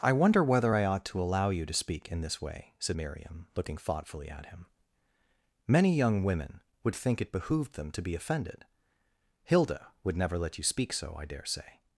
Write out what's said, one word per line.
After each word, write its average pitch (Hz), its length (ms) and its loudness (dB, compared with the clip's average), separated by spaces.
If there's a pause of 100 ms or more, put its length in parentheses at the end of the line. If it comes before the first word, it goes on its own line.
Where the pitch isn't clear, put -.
"I 131 100 6
wonder 190 300 6
whether 120 320 4
I 104 120 4
ought 95 200 0
to - 140 -4
allow 95 300 2
you 85 160 -2
to 82 80 -8
speak - 360 -4
in 85 120 -4
this 78 180 -6
way," - 400 -12
said 85 180 -4
Miriam, 80 540 -8 (100)
looking 78 220 -4
thoughtfully 78 500 -6
at 73 180 -14
him. 87 200 -18 (1000)
"Many 180 260 6
young 110 300 2
women 85 380 -2 (200)
would 107 140 0
think 123 240 0
it - 120 -4
behooved 151 420 -2
them 76 180 -8
to - 100 -6
be 85 140 -4
offended. - 500 -6 (760)
Hilda - 480 2 (100)
would 92 140 0
never 87 200 0
let 85 220 -4
you - 60 -8
speak - 280 -2
so, - 240 -8
I 76 100 -12
dare 71 200 -12
say. - 340 -10 (180)